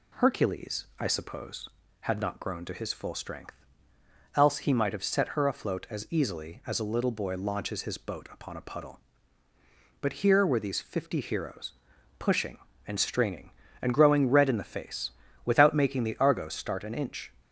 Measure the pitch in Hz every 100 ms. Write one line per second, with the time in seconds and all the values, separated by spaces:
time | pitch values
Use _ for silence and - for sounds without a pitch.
0 | _ - 247 - 113 82 - - - -
1 | 113 - - 69 57 - - _ _ _
2 | - 104 98 - 95 87 87 90 110 -
3 | 92 82 - 73 - - _ _ _ _
4 | _ - _ - 147 - - 123 107 98
5 | - - 131 - 143 - 104 95 - 107
6 | - 165 123 82 78 90 - 120 107 117
7 | 123 107 98 92 101 101 98 104 - -
8 | - 85 - - - 85 - 87 - -
9 | _ _ _ _ _ _ _ _ _ _
10 | 143 - 202 196 190 120 101 - - 165
11 | - 156 - 101 78 - - - _ -
12 | _ _ - - - - - _ - 101
13 | - - 110 82 - - - - 127 123
14 | 147 147 131 139 143 113 - 95 - -
15 | - - - - - 120 147 156 139 135
16 | 113 - 139 104 78 - - 95 104 117
17 | 143 - - - _